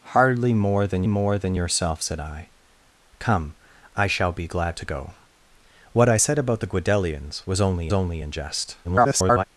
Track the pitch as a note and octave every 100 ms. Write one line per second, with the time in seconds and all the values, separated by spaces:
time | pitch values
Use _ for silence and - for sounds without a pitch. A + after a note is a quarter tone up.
0 | - B2 C3 B2 A#2+ A2 G2+ G2+ G2+ F#2
1 | F#2 G2+ G2+ G2+ F#2+ F2+ F2 - E2+ D#2+
2 | - D#2+ D2+ D2+ - _ _ _ _ _
3 | _ _ - G2 D2+ - - - - -
4 | G2+ - F2+ E2+ E2 F2+ E2+ E2 - D2
5 | D2 - _ _ _ _ _ _ - A#2
6 | A#2+ A2 - D3 B2+ A2+ F#2+ F#2+ F2 G#2
7 | F2+ D2 C#2+ - - F#2 G2 F2+ D#2+ G2
8 | F2+ E2 D2 D#2 D2 - - - E2+ F2+
9 | C#3 - F#2 G2 -